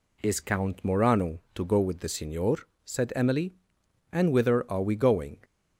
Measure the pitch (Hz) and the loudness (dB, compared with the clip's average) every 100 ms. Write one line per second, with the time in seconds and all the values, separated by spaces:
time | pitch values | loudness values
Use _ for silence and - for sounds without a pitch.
0 | _ _ 107 98 - 98 98 92 95 95 | _ _ -2 -2 -2 -2 -2 -4 -2 2
1 | 117 110 87 82 _ - 87 104 95 87 | 4 2 0 -6 _ -8 0 2 2 -4
2 | 82 - 78 82 95 156 - _ - - | -8 -8 -6 -2 0 -2 -6 _ -10 -4
3 | 123 131 127 135 180 _ _ _ _ _ | -4 0 0 0 -4 _ _ _ _ _
4 | _ 165 180 123 120 123 - 95 98 107 | _ 0 2 4 4 2 0 -2 0 2
5 | 127 95 73 - _ _ _ | 2 2 -2 -14 _ _ _